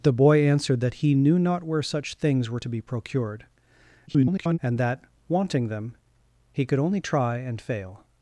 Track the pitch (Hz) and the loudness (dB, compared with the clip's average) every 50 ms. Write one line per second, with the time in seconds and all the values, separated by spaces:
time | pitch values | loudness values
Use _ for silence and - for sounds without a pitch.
0 | - 151 127 117 135 147 151 151 147 143 143 143 - - 135 120 123 123 - - | 2 2 4 6 6 6 6 6 4 4 4 2 2 0 0 0 0 -4 -2 0
1 | - 147 143 135 139 143 170 180 175 175 175 175 165 160 160 156 139 - - 151 | 2 2 4 4 4 4 4 4 2 0 -2 -4 -4 -4 -4 -4 -4 -4 -6 -6
2 | 143 - - _ - 151 135 131 120 110 120 120 - 127 117 113 - - 131 117 | -6 -8 -8 _ 0 0 0 0 -2 -2 -6 -8 -6 -6 -8 -8 -8 -8 -10 -10
3 | - - - 135 120 107 107 110 - _ _ _ _ _ _ _ _ _ _ _ | -8 -4 -4 -2 -2 -4 -8 -12 -18 _ _ _ _ _ _ _ _ _ _ _
4 | _ - - 143 131 147 185 190 - 170 165 165 - 123 120 117 123 120 127 - | _ 0 2 4 4 4 2 0 0 -2 -2 0 -2 -2 -2 0 0 -2 -2 -6
5 | - _ _ _ _ _ 160 185 196 185 - 139 120 110 107 107 107 117 117 _ | -10 _ _ _ _ _ -2 -2 0 0 -2 -2 -2 -2 -4 -6 -8 -10 -14 _
6 | _ _ _ _ _ _ _ _ _ _ _ - 135 - 143 135 143 175 202 196 | _ _ _ _ _ _ _ _ _ _ _ -6 -2 0 0 0 0 0 -2 -4
7 | - - - 147 127 120 120 120 131 127 117 110 - - 123 104 95 92 92 - | -4 -2 -2 0 0 -2 -4 -6 -6 -8 -10 -10 -6 -6 -6 -6 -6 -10 -14 -20
8 | _ _ _ _ | _ _ _ _